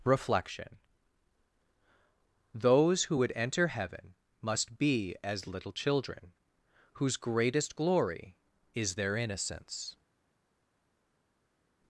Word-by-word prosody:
Reflection. 130 +1 0 1.8
Those 140 +10 +6
who 160 -6 -1
would 125 -1 +2
enter 130 +10 +2
heaven 95 - -8 0.3
must 110 +1 -1
be 115 -11 +1
as 100 -1 -5
little 95 +1 -9
children, 130 -6 -2 0.6
whose 135 -4 0
greatest 125 +5 +1
glory 160 - 0 0.4
is 105 -5 0
their 100 0 -1
innocence. 100 -7 -5
115 Hz, 85 wpm, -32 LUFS, 100-140 Hz, 1.8 s, Those